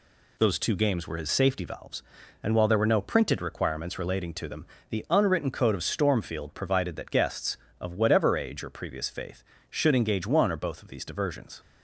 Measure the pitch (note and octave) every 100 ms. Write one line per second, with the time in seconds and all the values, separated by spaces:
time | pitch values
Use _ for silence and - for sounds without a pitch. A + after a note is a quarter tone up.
0 | _ _ _ _ A2 - - F#2 F#2+ F2+
1 | D#2+ E2 D#2 - C3+ C3 E2+ - - -
2 | _ - - _ A2+ A2 G#2+ G#2+ G#2+ A2
3 | - A3+ A3 G#2+ E2+ - E2+ D#2 E2+ -
4 | F2 F#2+ F2 E2 D2+ D#2 D#2 - _ A2
5 | - F#3 G#3 F3+ C#3+ - A#2+ G2 - -
6 | C#3+ B2+ - D#2+ D2 - F2 F#2 F2 E2
7 | - B2+ F2 - - - _ _ F2 F2+
8 | A2+ E3+ D#3+ E2 C2+ D2 C#2 - E2+ C2
9 | - - G1+ - _ - _ - D#3+ C3
10 | G#2+ G2 F#2+ D#3 A2 D#2+ F2 D#2+ G#2 C#2
11 | - D#2 F#2+ D2+ - - _ _